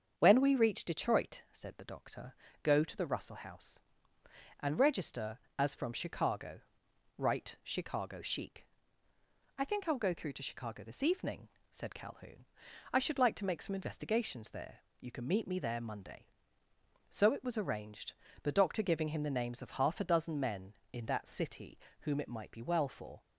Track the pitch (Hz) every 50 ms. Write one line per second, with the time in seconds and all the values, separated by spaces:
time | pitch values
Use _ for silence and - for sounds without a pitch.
0 | _ _ _ _ 160 180 214 254 269 277 277 247 226 220 196 - - - 165 -
1 | - - 240 - 82 - - - - _ - - - 98 - - - - 92 -
2 | _ - - 110 113 131 - _ - - - _ _ 156 147 147 156 - - -
3 | 175 139 135 - - - 113 - - 95 90 - - - - - _ _ _ _
4 | _ _ _ _ _ - - - - - - - - 143 151 190 262 302 269 202
5 | 160 - - 127 107 107 110 - _ _ _ - 139 139 - - 139 120 117 -
6 | - 175 - - 165 127 107 104 - 85 80 - _ _ _ _ _ _ _ _
7 | _ _ _ - 135 123 123 139 _ - - - _ - - - - - - 113
8 | 98 95 98 90 87 - - - 104 - _ - - _ _ _ _ _ _ _
9 | _ _ _ _ _ _ _ _ _ _ _ - 277 - 415 415 - 339 294 240
10 | - 185 170 - - 151 139 - 131 - - - - 117 107 - 104 113 123 -
11 | - 311 370 - - 139 98 - - - _ _ _ _ - - - 110 - -
12 | - - - - - - - - - _ _ - - - - - - - - 262
13 | - - 285 - 254 226 180 - 202 190 175 - - - 196 190 180 - - -
14 | - - 208 233 233 - - 120 110 - - 98 69 - - - _ _ _ _
15 | - 120 - - 120 135 180 226 - - 180 185 147 117 117 117 117 113 107 104
16 | 92 76 - - - _ _ _ _ _ _ _ _ _ _ _ _ _ _ _
17 | _ _ - - 202 214 277 - - 254 226 220 190 151 113 107 104 107 104 -
18 | - - - _ - - - - _ 147 139 196 196 160 - - 196 185 170 151
19 | 156 151 151 151 147 147 135 127 120 120 120 - 123 - - - 135 151 - -
20 | 196 - 170 165 - - 156 147 139 120 104 95 95 98 - _ _ _ - 120
21 | 113 113 135 - - - - - 127 - - - 110 71 - - - - - _
22 | - 151 143 143 - - 120 113 101 - - 113 117 156 170 165 147 131 - -
23 | 87 64 76 - _ _ _